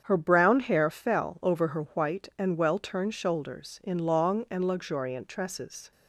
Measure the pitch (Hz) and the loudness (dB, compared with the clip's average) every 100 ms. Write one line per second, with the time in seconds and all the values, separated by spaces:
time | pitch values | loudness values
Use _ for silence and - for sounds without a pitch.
0 | - 190 156 175 180 269 240 165 151 - | 0 0 4 6 8 6 2 2 2 -2
1 | 247 190 78 180 180 170 165 165 147 - | 0 0 0 -2 0 2 0 -2 -4 -2
2 | 151 190 - - 190 165 160 185 - 190 | -2 -2 -10 -4 -2 2 2 2 -2 -4
3 | 202 214 185 170 135 127 135 - - 180 | -4 -2 -2 -2 -4 -12 -14 -12 -4 -2
4 | 165 160 170 208 240 185 185 185 - 147 | 2 2 2 0 -4 -2 -2 -2 -4 -4
5 | 131 127 - - 185 - 123 - - _ | -4 -6 -8 -8 -8 -8 -12 -12 -18 _